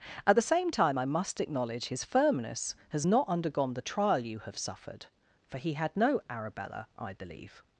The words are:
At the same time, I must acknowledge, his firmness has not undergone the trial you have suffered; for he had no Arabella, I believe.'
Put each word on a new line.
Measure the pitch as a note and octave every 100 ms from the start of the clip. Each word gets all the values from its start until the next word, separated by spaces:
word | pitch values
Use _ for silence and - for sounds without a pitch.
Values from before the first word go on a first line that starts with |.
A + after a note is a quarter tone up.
| - -
At | - G#3
the |
same | - E4+ F4+
time, | B3+ E3 C3+
I |
must | C3 D#3+ F#3+ -
acknowledge, | - C#3 A#2+ A#2+ -
his | B2
firmness | - C4 D4+ E3+ A2+ A#2+ - - _
has | D3+
not | D#3+ A3+ C#4+
undergone | F3 E3 C#3+ C3+
the | B2
trial | - - G#3 D3+
you | A#2 A2
have | - -
suffered; | - F#2 - - - _ _ _ _
for | C3
he | D#3+
had | D3 D#3+ G3
no | B3 C#4+ -
Arabella, | A#2+ G#2+ - G2 G#2 A2 -
I | G2
believe.' | F#2+ F#2 D2 - - _